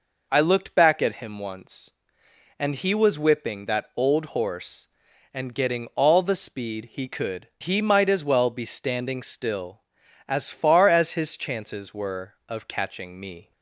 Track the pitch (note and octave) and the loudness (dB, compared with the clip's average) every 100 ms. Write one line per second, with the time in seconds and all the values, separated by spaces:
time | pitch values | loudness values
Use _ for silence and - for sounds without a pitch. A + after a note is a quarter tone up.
0 | _ _ _ C#3 D#3+ F#3 - - E3 D3+ | _ _ _ 2 4 2 2 4 4 6
1 | B2 - A2+ G#2 G2+ F#2+ - - - _ | -2 -2 -10 -8 -8 -10 -12 -12 -12 _
2 | _ _ _ _ _ _ C#3+ C#3 F#3 G#3+ | _ _ _ _ _ _ -6 -2 -2 2
3 | G#3+ D3+ D#3 D3 A#2 G2+ G2+ G#2+ - - | 2 4 2 2 0 -8 -2 -4 -2 0
4 | C3+ D3+ D#3 - G#2+ F2+ - - - _ | 2 2 0 -4 -2 -4 -10 -12 -14 _
5 | _ _ _ C3 C3 A#2+ B2+ B2 A#2 - | _ _ _ -10 -8 -2 -2 -2 -6 2
6 | C#3+ F3 F3+ F#3+ - - A#2 A2 A2 - | 6 6 4 -2 -4 -6 -6 -6 -8 -8
7 | C3 - A2+ F2+ _ _ D#3+ G3 G#3+ G3+ | -8 -4 -4 -6 _ _ -2 -2 2 2
8 | G3 F#3+ C#3+ B2+ B2 A#2 A2+ - C3+ B2 | 4 0 2 2 2 -2 -6 -4 -4 -4
9 | B2+ C3 - - A#2+ G2+ F2+ G2+ _ _ | -4 -4 -4 -4 -2 -4 -6 -14 _ _
10 | _ _ - D3+ - - D3+ E3+ G3 E3+ | _ _ -6 -2 -2 0 4 6 6 6
11 | E3 - D#3 - - A#2 G#2+ G#2 G2 G#2 | 2 -2 -4 -4 -6 -6 -6 -10 -10 -6
12 | G2 F#2 F#2+ _ _ A2 - - G2 - | -6 -6 -10 _ _ -10 -8 -6 -6 -8
13 | F2+ F2+ G2 E2+ _ _ | -12 -12 -12 -14 _ _